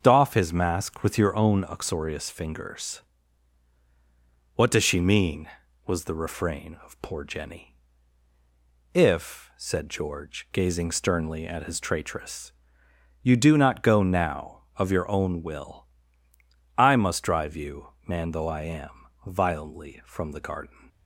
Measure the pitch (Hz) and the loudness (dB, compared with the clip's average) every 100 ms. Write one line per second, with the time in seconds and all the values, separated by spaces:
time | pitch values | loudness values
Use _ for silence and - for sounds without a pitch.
0 | 131 131 139 107 85 87 87 87 - - | 8 8 6 2 0 0 0 0 -6 -2
1 | 104 - 101 107 107 98 95 85 - 85 | -2 2 2 4 4 4 0 -8 -6 -4
2 | 78 73 - - 80 78 - - - - | -4 -6 -10 -8 -8 -8 -10 -12 -12 -12
3 | _ _ _ _ _ _ _ _ _ _ | _ _ _ _ _ _ _ _ _ _
4 | _ _ _ _ _ - 120 113 - 92 | _ _ _ _ _ 2 4 4 2 2
5 | 90 104 90 76 78 - _ _ - 87 | 4 4 4 -2 -14 -20 _ _ -6 -4
6 | - 80 82 - 87 73 80 80 - - | -4 -6 -8 -4 -4 -4 -12 -18 -20 -18
7 | - 78 71 - 78 - - _ _ _ | -12 -10 -10 -12 -12 -16 -20 _ _ _
8 | _ _ _ _ _ _ _ _ _ 175 | _ _ _ _ _ _ _ _ _ 4
9 | 147 82 - - - _ - 80 78 - | 4 4 -4 -18 -20 _ -6 -6 -6 -8
10 | 76 73 76 - - - 90 85 82 - | -8 -8 -14 -16 -6 -2 0 0 -4 -2
11 | - 87 80 80 82 85 73 80 - 82 | 0 0 -2 -8 -8 -10 -8 -10 -4 -6
12 | - - - - - _ _ _ _ _ | -6 -12 -12 -16 -16 _ _ _ _ _
13 | _ _ 123 123 143 151 139 - - 107 | _ _ 2 6 6 6 4 4 4 4
14 | 92 90 80 73 - - _ - 95 95 | 4 2 0 -4 -12 -18 _ -4 0 2
15 | 87 101 95 87 82 73 65 - _ _ | 2 0 0 -2 -6 -10 -12 -18 _ _
16 | _ _ _ _ _ _ _ - 131 131 | _ _ _ _ _ _ _ 4 6 6
17 | 95 - - 82 78 80 73 73 - _ | 2 0 0 0 -2 -8 -10 -12 -18 _
18 | - 87 82 80 80 78 80 80 69 - | -6 -4 -4 -4 -4 -6 -8 -10 -12 -20
19 | - _ 98 90 90 80 76 80 73 - | -20 _ -8 0 0 0 -8 -14 -16 -18
20 | _ - 78 76 - 73 - _ 64 _ | _ -8 -8 -8 -10 -10 -12 _ -20 _